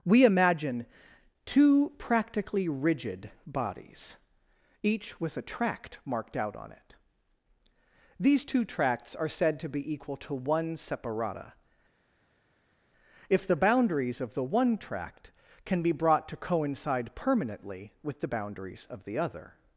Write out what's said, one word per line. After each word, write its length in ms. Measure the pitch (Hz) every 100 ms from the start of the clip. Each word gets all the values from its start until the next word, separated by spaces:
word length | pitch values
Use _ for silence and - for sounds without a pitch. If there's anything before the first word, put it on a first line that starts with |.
We 220 | 175 233
imagine 600 | 247 185 180 165 147 120 - - - - _ _
two 460 | - 269 294 285 285 -
practically 680 | - 233 - 214 - 202 180
rigid 640 | 135 156 147 117 92 104 -
bodies, 720 | - 135 113 92 - - - - _ _ _ _ _ _
each 400 | 208 220 - -
with 160 | 165 -
a 60 |
tract 560 | - - 233 - - -
marked 300 | - 120 -
out 200 | 131 107
on 160 | 104 -
it. 240 | - _ - _ _ _ _ _ _ _ _ _ _ _ -
These 260 | 208 285
two 200 | - 262
tracts 500 | 226 - 135 123 -
are 140 | - 156
said 300 | - 165 151
to 100 | 156
be 240 | 143 151
"equal 240 | 147 - 135
to 160 | -
one 420 | 135 127 156 165
separata" 760 | 160 - 139 120 110 110 95 - - _ _ _ _ _ _ _ _ _ _ _ _ _ _ _ _ -
if 180 | 190 -
the 80 | 160
boundaries 640 | 190 247 233 151 123 120
of 140 | 120
the 100 | -
one 320 | 131 208 254 220
tract 560 | - 98 87 - - _ _ -
can 180 | - 180
be 100 | 170
brought 360 | 151 160 151 -
to 80 | 156
coincide 800 | - 175 143 139 156 127 120 -
permanently 760 | - 254 123 101 98 92 104 _
with 160 | 151 -
the 80 | 147
boundaries 580 | 117 104 95 95 - -
of 160 | 104 101
the 120 | 113
other. 360 | 160 82 - _ _